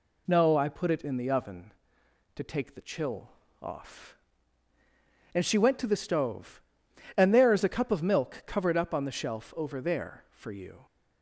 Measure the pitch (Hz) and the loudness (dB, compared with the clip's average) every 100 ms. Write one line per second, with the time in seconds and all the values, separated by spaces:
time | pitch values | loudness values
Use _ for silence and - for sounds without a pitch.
0 | _ _ - 175 165 151 147 - 175 160 | _ _ 0 4 4 4 0 -2 -2 -2
1 | 147 127 123 131 110 90 98 _ _ _ | -4 -4 0 -2 -2 -16 -18 _ _ _
2 | _ _ _ - 139 151 131 - - - | _ _ _ -12 -6 -6 -8 -14 -14 -8
3 | 147 104 113 _ _ _ - 80 - - | -6 -6 -12 _ _ _ -12 -12 -16 -20
4 | - _ _ _ _ _ _ _ _ _ | -20 _ _ _ _ _ _ _ _ _
5 | _ _ _ 175 - 214 226 269 220 208 | _ _ _ -4 0 4 2 2 -2 -2
6 | - 165 127 95 92 - _ _ _ - | 0 -2 -2 -6 -14 -20 _ _ _ -20
7 | - - 190 226 254 202 190 - 247 185 | -6 4 6 8 6 4 2 0 -2 0
8 | 175 185 123 - - 208 180 170 170 156 | 2 2 0 -10 -6 -2 0 0 0 -2
9 | 139 - 135 110 - 165 151 135 147 156 | -4 -6 -6 -6 -8 -8 -8 -4 -4 -4
10 | 87 - _ _ 117 101 92 90 _ _ | -6 -14 _ _ -12 -12 -14 -16 _ _
11 | _ _ | _ _